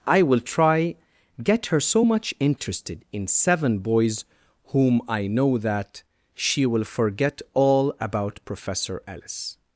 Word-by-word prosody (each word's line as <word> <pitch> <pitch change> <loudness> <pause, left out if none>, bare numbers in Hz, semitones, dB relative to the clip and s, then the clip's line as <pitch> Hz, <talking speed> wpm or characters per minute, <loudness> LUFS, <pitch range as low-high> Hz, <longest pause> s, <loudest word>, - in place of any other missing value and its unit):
I 190 - +5
will 130 -7 +4
try 160 +6 +2 0.5
get 215 +2 +1
her 160 -3 +2
so 225 +11 +4
much 225 -1 +1
interested 140 - -3
in 100 -2 -6
seven 130 - +2
boys 115 +1 0 0.4
whom 130 -3 +3
I 110 -3 -3
know 130 +5 +2
that 105 -2 -5 0.3
she 140 - +1
will 115 -3 0
forget 115 +7 -2
all 135 +1 +3
about 105 -2 -4
Professor - - -5
Ellis. - - -9
125 Hz, 135 wpm, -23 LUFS, 110-150 Hz, 0.5 s, I